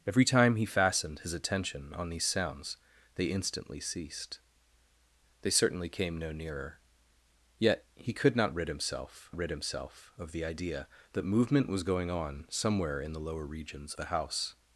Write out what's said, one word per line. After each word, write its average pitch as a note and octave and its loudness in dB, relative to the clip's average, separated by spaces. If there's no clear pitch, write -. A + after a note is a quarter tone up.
Every B2 6
time A#2+ 6
he A2 2
fastened F#2 2
his E2 -6
attention E2 -2
on E2+ -4
these E2 -4
sounds, D2+ -2
they F#2 2
instantly - -2
ceased. - -8
They G2 -2
certainly F2 2
came E2+ -2
no D#2+ -4
nearer. D2+ -8
Yet - 4
he - -6
could C3 4
not G#2 4
rid E2 0
himself - -6
rid E2+ -2
himself - -6
of D#2+ -10
the E2 -4
idea E2 -4
that F#2+ -2
movement A#2+ 4
was F#2+ -2
going F2+ 0
on D2+ -4
somewhere F2+ 0
in D#2 -6
the D#2 -6
lower D#2 -4
regions D2+ -10
the D2+ -6
house. D#2 -4